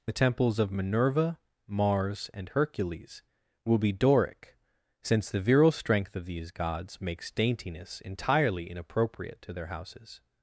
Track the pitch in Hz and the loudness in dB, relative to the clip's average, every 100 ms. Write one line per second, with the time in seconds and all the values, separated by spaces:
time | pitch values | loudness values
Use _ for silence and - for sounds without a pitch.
0 | - - 131 120 123 107 104 98 95 110 | -6 2 2 4 2 2 0 0 0 2
1 | 131 143 165 165 _ _ - 101 104 98 | 2 2 0 -4 _ _ -6 0 2 2
2 | 98 104 - 98 95 135 151 - 90 87 | 0 -6 -10 -12 -4 -2 -2 -2 -4 -4
3 | 113 - _ _ _ _ 113 113 104 98 | -12 -20 _ _ _ _ 0 2 2 2
4 | 131 139 92 - - _ _ _ _ _ | 4 4 2 -6 -20 _ _ _ _ _
5 | - 110 - 101 95 135 160 - - 104 | 0 0 2 -2 4 6 6 4 0 0
6 | 95 95 87 85 82 - 82 82 85 - | 0 -8 -8 -8 -8 -6 -4 -4 -8 -8
7 | 92 85 - - 117 120 95 82 95 - | -6 -6 -8 0 0 0 -6 -10 -12 -14
8 | - 95 - 147 139 90 85 87 - 113 | -12 -6 0 2 2 -2 -6 -10 -4 -2
9 | 113 - 87 - - 90 82 82 - - | -2 -2 -12 -12 -10 -8 -8 -8 -10 -16
10 | 113 - _ _ | -20 -20 _ _